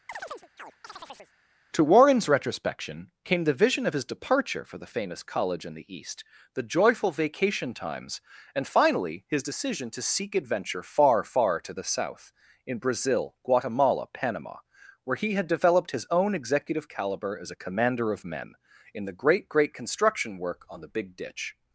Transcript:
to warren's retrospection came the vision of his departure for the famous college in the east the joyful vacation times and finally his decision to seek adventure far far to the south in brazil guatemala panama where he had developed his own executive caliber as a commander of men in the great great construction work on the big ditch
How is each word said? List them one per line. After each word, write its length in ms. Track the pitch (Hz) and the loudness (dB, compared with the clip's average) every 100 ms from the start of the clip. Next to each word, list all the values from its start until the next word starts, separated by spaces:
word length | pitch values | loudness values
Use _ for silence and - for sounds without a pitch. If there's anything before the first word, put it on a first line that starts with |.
| - - - 539 339 - 165 _ - 370 330 254 - _ _ _ _ | -16 -14 -12 -14 -16 -18 -18 _ -20 -18 -18 -18 -20 _ _ _ _
to 120 | - | 2
warren's 440 | 147 208 285 262 165 | 8 10 10 6 4
retrospection 840 | 135 127 - - - - 78 90 _ | 2 2 -4 -6 -6 -10 -12 -14 _
came 200 | - 175 | -2 2
the 100 | 156 | 2
vision 320 | 131 226 277 220 | 4 2 2 -2
of 80 | |
his 100 | 151 | -2
departure 580 | - 110 - 269 - - | -6 -10 0 0 0 -8
for 140 | - 90 | -10 -14
the 160 | 85 | -8
famous 300 | 120 98 82 | -6 -6 -10
college 420 | - 123 95 87 | -6 -2 -2 -2
in 80 | 85 | -6
the 180 | 78 80 | -14 -14
east 300 | 87 - - - _ _ | -14 -14 -16 -18 _ _
the 80 | - | -10
joyful 500 | 113 156 214 233 202 | -2 4 4 4 -4
vacation 640 | 151 156 - 196 - 139 | -2 -4 0 -2 -2 -8
times 480 | 107 85 69 64 - _ - - | -8 -8 -8 -10 -16 _ -20 -8
and 120 | 143 131 | -8 0
finally 580 | - 311 190 87 85 _ | 2 4 2 -4 -8 _
his 160 | 147 | -4
decision 460 | 135 - 277 214 120 | -4 -6 -6 -6 -8
to 100 | 127 | -6
seek 320 | - - 202 | -4 -4 -2
adventure 480 | 196 127 110 92 90 | -4 -2 -4 -4 -10
far 420 | - - 143 110 | -2 4 6 6
far 360 | - 131 107 82 | 2 2 2 0
to 120 | - | -4
the 100 | 92 | -8
south 480 | - - 85 - - _ _ _ - | -4 -4 -4 -8 -20 _ _ _ -10
in 100 | 120 | -4
brazil 600 | 127 117 135 113 71 _ | -2 -2 0 0 -2 _
guatemala 640 | 123 123 127 117 135 82 - | 2 2 2 2 2 2 -4
panama 440 | - 127 92 62 - _ _ - _ | -4 -4 -4 -10 -16 _ _ -20 _
where 120 | - 127 | -6 -4
he 160 | 214 | -2
had 140 | 196 160 | -2 -2
developed 460 | 165 180 180 170 | 2 4 4 2
his 140 | 131 - | -6 0
own 240 | 175 202 | 0 2
executive 540 | 190 113 139 - 156 - | -2 0 -2 0 -6 -6
caliber 500 | - 98 92 98 98 | -6 -4 -4 -6 -6
as 100 | 90 | -10
a 120 | 87 | -10
commander 500 | - 95 123 123 113 | -6 0 0 2 -2
of 100 | 98 | -2
men 300 | 90 76 57 - _ - _ | -6 -8 -10 -18 _ -20 _
in 140 | 110 98 | -10 -10
the 60 | |
great 360 | 92 139 185 - | -2 2 2 2
great 240 | 151 151 | 2 2
construction 640 | - 120 - 214 - 117 92 | -2 -10 0 0 0 -8 -4
work 300 | 87 85 - | -6 -6 -14
on 140 | 90 | -16
the 60 | 82 | -8
big 280 | 110 98 | -6 -6
ditch 420 | 90 82 - - - _ | -10 -12 -10 -12 -14 _